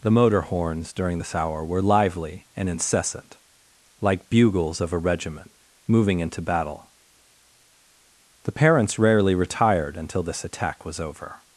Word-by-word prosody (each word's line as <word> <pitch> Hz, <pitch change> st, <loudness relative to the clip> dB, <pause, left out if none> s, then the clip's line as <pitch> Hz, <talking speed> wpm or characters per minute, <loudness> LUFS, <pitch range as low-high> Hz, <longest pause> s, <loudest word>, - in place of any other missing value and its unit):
The 110 Hz, -, +1 dB
motor 115 Hz, -4 st, +5 dB
horns 80 Hz, 0 st, -5 dB
during 90 Hz, -2 st, -3 dB
this 85 Hz, -, -8 dB
hour 80 Hz, -1 st, -3 dB
were 90 Hz, +3 st, -2 dB
lively 95 Hz, -6 st, +1 dB
and 95 Hz, -1 st, -4 dB
incessant, 85 Hz, -, -2 dB, 0.6 s
like 95 Hz, -2 st, -1 dB
bugles 95 Hz, -9 st, +3 dB
of 85 Hz, -1 st, -3 dB
a 90 Hz, -, 0 dB
regiment 80 Hz, -3 st, -4 dB, 0.4 s
moving 105 Hz, -5 st, +3 dB
into 85 Hz, +2 st, -6 dB
battle. 80 Hz, -3 st, -4 dB, 1.5 s
The -, -, -4 dB
parents 145 Hz, -11 st, +4 dB
rarely 110 Hz, -4 st, +5 dB
retired 90 Hz, -1 st, +1 dB
until -, -, -5 dB
this -, -, -6 dB
attack -, -, -6 dB
was -, -, -9 dB
over. -, -, -11 dB
90 Hz, 140 wpm, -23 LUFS, 80-105 Hz, 1.5 s, motor